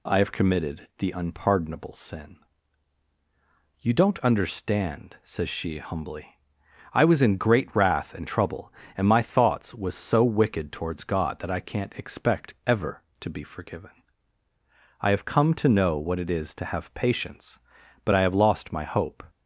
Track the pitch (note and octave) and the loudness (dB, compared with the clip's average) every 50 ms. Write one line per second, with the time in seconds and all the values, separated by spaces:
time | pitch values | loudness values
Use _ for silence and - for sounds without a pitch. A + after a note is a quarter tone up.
0 | _ - G2 G2 G2+ - - - G#2 F#2 F#2 F2+ D#2+ C#2+ C#2+ - - _ _ - | _ 2 2 2 2 2 2 0 2 2 2 2 -2 -4 -6 -10 -16 _ _ -4
1 | G2+ F#2 E2+ F2+ F2+ E2+ D#2+ - - G2+ G2+ F#2 E2 D#2 D2 - - - - - | -4 -4 -4 -4 -6 -6 -8 -2 2 2 2 2 0 -4 -8 -10 -12 -14 -14 -14
2 | - - - D#2 D2+ - - _ _ _ _ _ _ _ _ _ _ _ _ _ | -14 -12 -12 -14 -14 -18 -20 _ _ _ _ _ _ _ _ _ _ _ _ _
3 | _ _ _ _ _ _ _ _ _ _ _ _ _ _ _ _ - A#2 A#2+ C#3+ | _ _ _ _ _ _ _ _ _ _ _ _ _ _ _ _ -2 0 2 4
4 | F#3 G3+ F#3 - - B2+ A#2 G2+ F#2 - - - _ - G#2 G#2 G2 E2 C#2+ - | 4 2 2 0 0 2 2 2 0 -4 -6 -8 _ -2 0 0 0 -4 -6 -10
5 | - - - _ _ - - - F2 - - - - E2+ D#2 D2+ - - - D#2+ | -16 -20 -20 _ _ -10 -6 -4 -4 -4 -4 -6 -6 -6 -8 -8 -8 -8 -8 -8
6 | D2+ D2 D#2 D#2 - - _ _ _ _ _ _ _ _ _ - - - - A#2+ | -8 -8 -10 -12 -14 -18 _ _ _ _ _ _ _ _ _ -20 -20 -4 2 4
7 | C#3+ E3 E3+ C#3 C#3 A2 G2 F2+ - A2 A2+ B2+ - - - G#2+ G2 F#2 E2 D2 | 6 6 6 6 4 4 2 2 4 4 4 4 2 0 2 2 4 4 2 0
8 | D2 - - - E2 - - - G2+ E2+ - - - - _ - - - - - | -2 -8 -12 -12 -10 -2 0 0 0 0 -2 -8 -10 -14 _ -20 -20 -12 -4 0
9 | G2 G2+ A2 A#2+ - - - C3 A#2+ G#2 D2 - - - - A#2 G2 F2+ - - | 4 4 4 4 2 2 2 4 4 4 2 -2 -10 -14 -10 -6 -6 -6 -6 -6
10 | - - - A2+ A#2+ B2 G#2+ G#2 A2 G2+ - D#2+ D2+ D2 - - E2+ E2 D#2+ - | -2 2 4 4 4 4 4 2 2 2 2 -6 -8 -8 -8 -8 -6 -6 -6 -8
11 | - - G2+ F#2+ F2 C#2+ - - - F#2 F#2 F#2 - - - G#2 G2 G2+ - - | -6 -4 -2 0 0 -2 -4 -6 -6 -6 -6 -6 -6 -6 -6 -6 -6 -6 -10 -14
12 | - - - - _ B2 G#2+ - - - - _ _ - A#2+ G#2 E2 C#2+ - - | -12 -12 -14 -2 _ 0 0 0 -6 -18 -20 _ _ -2 -2 0 -2 -8 -10 -12
13 | _ _ _ _ - F2 D#2+ F2 D2 - - - F2 - - E2 G2+ - _ _ | _ _ _ _ -12 -10 -10 -10 -12 -12 -16 -18 -14 -14 -16 -16 -16 -20 _ _
14 | _ _ _ _ _ _ _ _ _ _ _ _ _ _ _ _ _ _ _ _ | _ _ _ _ _ _ _ _ _ _ _ _ _ _ _ _ _ _ _ _
15 | - G2+ G2+ G2 - - - D3 D3 D#3+ D#3+ - - C#3+ A2 G2 F#2+ F2+ D#2 D2 | 0 0 0 0 -2 0 2 2 4 4 2 2 4 4 4 6 4 2 0 0
16 | D2+ E2+ F2+ F2+ F2+ E2+ F2 E2 D#2 D2+ - - F2 - - E2 - - _ - | -2 -2 -2 -2 -2 -2 -2 -4 -4 -8 -8 -10 -8 -6 -6 -8 -8 -10 _ -2
17 | - B2 A#2 - - - - - - - - _ _ _ _ - _ _ _ _ | 0 0 0 0 -4 -10 -12 -14 -16 -16 -18 _ _ _ _ -20 _ _ _ _
18 | _ F2+ F#2+ F#2+ F#2+ F#2 F#2 G2 G#2 G#2+ G#2 - - - F2 D#2 D2+ - - G#2 | _ 2 2 4 4 2 4 4 4 4 4 2 -4 -8 -8 -8 -8 -2 -2 -2
19 | E2 - _ _ - - _ _ _ | -2 -2 _ _ -20 -20 _ _ _